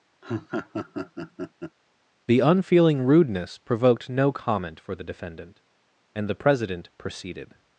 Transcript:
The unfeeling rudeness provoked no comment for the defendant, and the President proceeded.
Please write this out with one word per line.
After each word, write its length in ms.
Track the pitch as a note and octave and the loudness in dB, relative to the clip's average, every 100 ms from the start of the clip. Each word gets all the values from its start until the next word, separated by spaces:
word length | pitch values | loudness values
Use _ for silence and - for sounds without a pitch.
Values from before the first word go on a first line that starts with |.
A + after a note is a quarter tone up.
| _ _ - A2+ - A2+ - G#2+ - G2 F#2 - E2 - F2+ _ E2+ _ _ _ _ _ - | _ _ -10 -10 -8 -10 -8 -12 -10 -12 -12 -12 -14 -12 -14 _ -18 _ _ _ _ _ 0
The 120 | A#2+ | 2
unfeeling 640 | C3 F#3 - F3 E3 C#3+ | 4 2 4 4 4 2
rudeness 560 | B2+ D#3 C#3+ F#2 E2+ - | 4 6 4 -2 -6 -14
provoked 500 | - A2+ B2 A#2 - | -4 2 4 2 -2
no 240 | B2+ C#3 | 0 0
comment 460 | C3 - G#2 F2 D#2 | -2 -2 -2 -4 -10
for 160 | - | -12
the 80 | F2+ | -10
defendant, 580 | F2 E2+ F2+ E2 E2+ _ _ _ _ _ _ | -10 -10 -12 -12 -18 _ _ _ _ _ _
and 120 | A2 G#2 | -6 -4
the 80 | |
President 540 | G2+ C#3+ C3+ G#2 F2+ E2+ _ | 0 2 2 0 -6 -10 _
proceeded. 560 | F#2+ - F#2 F2 C2 _ _ | -12 -10 -12 -12 -16 _ _